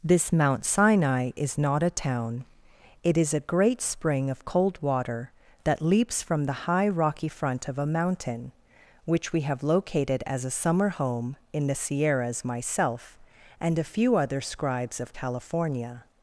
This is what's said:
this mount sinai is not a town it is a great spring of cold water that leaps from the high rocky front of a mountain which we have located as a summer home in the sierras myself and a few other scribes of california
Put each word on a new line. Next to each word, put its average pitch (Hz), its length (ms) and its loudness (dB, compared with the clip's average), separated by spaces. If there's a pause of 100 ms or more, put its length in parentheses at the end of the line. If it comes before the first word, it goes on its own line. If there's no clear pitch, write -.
this 170 300 4
mount 151 320 2
sinai 151 680 4
is - 240 -4
not 147 240 2
a 175 80 2
town 120 540 -4 (580)
it 165 160 4
is 156 160 2
a 143 160 -4
great 208 300 4
spring 135 500 -2
of - 140 -10
cold 185 360 0
water 127 480 -2 (340)
that 151 200 0
leaps 202 400 2
from 147 240 0
the 135 180 -4
high 185 220 2
rocky 160 400 0
front 131 400 -4
of 131 100 -6
a 143 80 -2
mountain 151 680 -2 (540)
which 165 260 0
we 165 100 2
have 139 200 -2
located 143 640 0
as 131 180 -4
a 127 140 -4
summer 180 320 2
home 123 460 -4 (180)
in 147 140 0
the 139 80 0
sierras 139 680 0
myself 123 720 -2 (440)
and 165 180 0
a 160 160 -4
few 233 220 2
other 139 260 0
scribes 127 580 -4
of 123 140 -8
california 123 920 -4 (180)